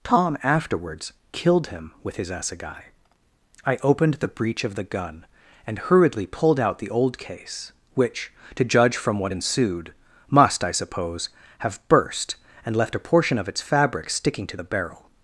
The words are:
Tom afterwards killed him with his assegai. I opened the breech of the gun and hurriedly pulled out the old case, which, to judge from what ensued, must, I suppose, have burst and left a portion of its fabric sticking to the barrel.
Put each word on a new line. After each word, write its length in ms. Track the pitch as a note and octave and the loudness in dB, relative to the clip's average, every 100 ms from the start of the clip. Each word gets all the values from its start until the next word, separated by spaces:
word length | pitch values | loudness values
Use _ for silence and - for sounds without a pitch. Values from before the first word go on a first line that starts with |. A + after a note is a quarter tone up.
Tom 340 | - C4 F3+ C#3+ | 2 2 2 0
afterwards 680 | C3 D#3 - F2+ E2+ D#2+ - _ _ | 2 0 0 -6 -6 -10 -14 _ _
killed 360 | - E3+ F3 D3 | 0 2 2 0
him 240 | E2+ D#2+ _ | -12 -14 _
with 120 | G2+ - | -10 -8
his 140 | F2+ | -8
assegai. 600 | F2+ - F2 E2 - - _ _ _ _ _ _ _ | -6 -8 -8 -12 -14 -20 _ _ _ _ _ _ _
I 120 | - B2+ | -4 0
opened 340 | C#3 C#3 D#3+ | 2 4 2
the 120 | C#3+ G#2 | 0 -6
breech 360 | - A2+ A2 | -2 -4 -2
of 120 | A#2 | -6
the 80 | G2+ | -6
gun 420 | F#2+ G2 F2 D#2+ - _ _ _ - | -6 -6 -8 -12 -20 _ _ _ -10
and 100 | G#2+ | -8
hurriedly 480 | - F#3 E3 A2 | 4 6 6 2
pulled 340 | F#2+ - D#3+ C#3 | -8 0 2 4
out 200 | G#2+ - | 0 -2
the 100 | G#2 | -4
old 280 | A2 B2+ - | 0 0 -2
case, 540 | - F2 - - - _ _ | -14 -14 -14 -14 -16 _ _
which, 380 | - A#2+ - - _ - | 0 0 0 -12 _ -18
to 80 | - | -4
judge 320 | A#2+ B2 A#2+ | 2 6 6
from 240 | - - G#2 | 4 -2 -2
what 140 | F#2+ | -2
ensued, 600 | F#2 - - A2+ F2 D#2+ _ _ _ _ | -4 -4 0 0 -2 -10 _ _ _ _
must, 340 | C#3 C3+ - | 6 6 4
I 80 | F2+ | -2
suppose, 580 | F2 F#2+ - E2+ E2+ - _ - _ | -4 -6 -6 -6 -6 -10 _ -20 _
have 220 | A2 - _ | -6 -6 _
burst 480 | D#3 - - - - _ - - | 4 4 -8 -10 -12 _ -12 -4
and 100 | A2 | -2
left 200 | A2+ G#2+ | 0 -4
a 40 | |
portion 380 | - E3+ D#3 B2 | 2 2 4 -2
of 100 | F#2+ | -2
its 140 | - | -8
fabric 480 | - C#3+ C#3+ F#2+ - | 0 2 2 -2 -6
sticking 380 | - D3+ C#3+ F#2+ | -4 -2 -4 -10
to 100 | |
the 80 | F#2 | -10
barrel. 460 | F2 G#2 E2+ - _ _ | -4 -4 -4 -10 _ _